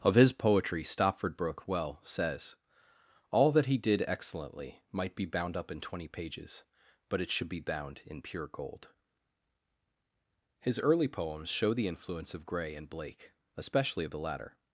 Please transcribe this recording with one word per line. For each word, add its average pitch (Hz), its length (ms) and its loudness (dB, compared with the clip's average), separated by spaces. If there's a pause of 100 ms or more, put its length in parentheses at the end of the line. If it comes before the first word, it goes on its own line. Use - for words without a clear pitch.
Of 98 120 6
his 127 180 10
poetry 95 500 2
Stopford 95 540 0
Brooke 80 300 -4
well 80 340 -2
says: - 540 -4 (760)
"All 139 220 6
that 151 160 4
he 135 100 2
did 104 300 4
excellently 73 720 -6 (100)
might 92 240 -4
be 98 100 -2
bound 87 300 -2
up 87 140 -6
in 80 100 -8
twenty 85 280 -8
pages, 80 560 -10 (440)
but 95 140 0
it 87 80 -4
should - 200 -2
be 85 100 -4
bound 73 460 -6
in 76 180 -10
pure 80 240 -8
gold." - 420 -10 (1700)
His - 200 0
early 156 280 4
poems 80 420 -6
show 107 240 2
the 117 140 0
influence 82 460 -6
of 82 140 -10
Gray 82 280 -4
and 76 140 -12
Blake, 78 420 -10 (260)
especially 95 480 0
of 76 80 -4
the 78 80 -6
latter. 73 360 -6 (180)